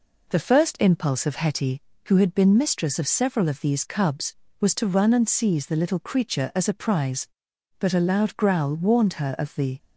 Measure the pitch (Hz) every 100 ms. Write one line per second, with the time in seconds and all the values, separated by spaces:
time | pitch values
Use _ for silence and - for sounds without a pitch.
0 | _ _ _ 170 - 262 320 - 208 170
1 | 151 131 151 - 160 - 135 131 _ _
2 | - 190 196 - 196 208 294 - 156 156
3 | 147 - 254 - 165 135 147 143 - -
4 | 185 139 - - - _ 202 - 208 185
5 | 214 240 226 - 220 160 - 160 175 180
6 | - 262 233 - 131 190 196 196 - 180
7 | 135 131 - _ _ _ _ _ 190 180
8 | 175 196 214 - 208 180 139 156 185 240
9 | 208 - 143 131 147 - 135 131 _